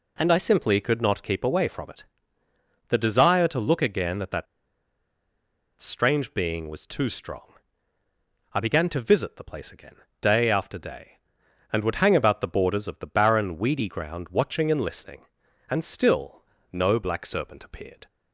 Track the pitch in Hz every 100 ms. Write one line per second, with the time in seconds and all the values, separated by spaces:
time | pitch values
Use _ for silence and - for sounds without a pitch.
0 | _ - 170 147 - 202 - 101 - 113
1 | 110 101 - 95 123 170 143 - 80 -
2 | - _ _ _ _ _ _ _ _ 113
3 | 110 104 156 180 170 127 107 165 127 98
4 | 87 95 95 85 - _ _ _ _ _
5 | _ _ _ _ _ _ _ _ - -
6 | 123 147 127 - 87 82 78 78 - -
7 | 131 - - 73 _ _ _ _ _ _
8 | _ _ _ _ _ 107 113 151 175 143
9 | 113 202 104 - - 78 - - - -
10 | _ _ 104 110 120 101 - 87 78 64
11 | - _ _ _ _ _ _ 110 107 -
12 | 196 175 110 101 92 101 90 101 101 -
13 | 80 - 107 110 101 80 117 143 107 -
14 | 76 85 87 90 135 - 156 151 90 -
15 | - 69 _ _ _ _ _ 143 - -
16 | 247 76 71 - _ _ _ 90 92 113
17 | 92 85 - 85 73 73 - - 69 -
18 | - _ _